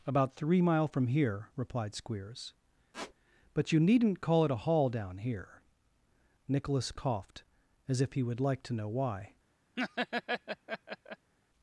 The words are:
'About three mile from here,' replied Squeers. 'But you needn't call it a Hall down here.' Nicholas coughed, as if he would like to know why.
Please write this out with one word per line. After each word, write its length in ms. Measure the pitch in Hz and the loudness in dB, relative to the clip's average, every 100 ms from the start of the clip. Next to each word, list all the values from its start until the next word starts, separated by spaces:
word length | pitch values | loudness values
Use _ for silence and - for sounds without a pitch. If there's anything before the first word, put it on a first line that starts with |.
| - | 0
'About 280 | 139 131 | 2 0
three 260 | - 151 180 | 0 2 4
mile 260 | 175 160 156 | 6 4 2
from 200 | 143 123 | 0 2
here,' 420 | 143 131 101 110 - | 2 2 0 -8 -8
replied 380 | 123 123 107 | -4 -4 -4
Squeers. 600 | - - 107 98 120 - _ _ _ _ - - _ _ _ _ | -8 -6 -8 -8 -14 -16 _ _ _ _ -14 -14 _ _ _ _
'But 180 | - - | -4 2
you 80 | 160 | 4
needn't 420 | 170 240 226 180 | 6 6 4 0
call 240 | - 165 | 2 4
it 60 | 151 | 4
a 40 | |
Hall 340 | 120 156 165 135 | 0 2 2 2
down 300 | 113 98 92 | 0 -6 -6
here.' 420 | 120 104 - - _ _ _ _ _ _ _ _ - | -6 -6 -8 -20 _ _ _ _ _ _ _ _ -2
Nicholas 440 | 139 - 139 - | -2 0 -2 -2
coughed, 520 | - 139 107 - - _ _ _ _ - | -4 -2 -4 -6 -20 _ _ _ _ -4
as 140 | 127 | 0
if 120 | 135 | 0
he 100 | 139 | 0
would 180 | 120 120 | -2 0
like 220 | 139 131 | -2 -2
to 100 | - | -4
know 140 | 117 104 | -6 -4
why. 460 | 120 135 95 98 _ _ _ _ - 240 - 220 240 - 240 - - - - - - - - _ _ _ _ | -2 -4 -4 -12 _ _ _ _ -8 -6 -4 -4 -6 -4 -6 -6 -12 -10 -12 -12 -16 -14 -20 _ _ _ _